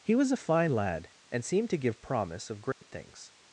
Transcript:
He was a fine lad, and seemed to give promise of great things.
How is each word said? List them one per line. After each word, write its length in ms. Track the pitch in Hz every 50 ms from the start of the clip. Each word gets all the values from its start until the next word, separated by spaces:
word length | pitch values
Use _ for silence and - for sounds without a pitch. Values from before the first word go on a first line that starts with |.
| _
He 120 | - 220
was 160 | 254 285 254
a 120 | 277 - -
fine 280 | - 160 165 170 165
lad, 400 | 135 110 101 95 85 80 85 - - - - -
and 140 | - 120
seemed 280 | 120 - 180 196 233 226
to 60 | 196
give 240 | 156 127 120 107 -
promise 480 | - - 139 117 101 85 82 - - -
of 120 | 110 104
great 280 | 107 131 135 - - -
things. 440 | - 82 - - 85 - - - - _ - -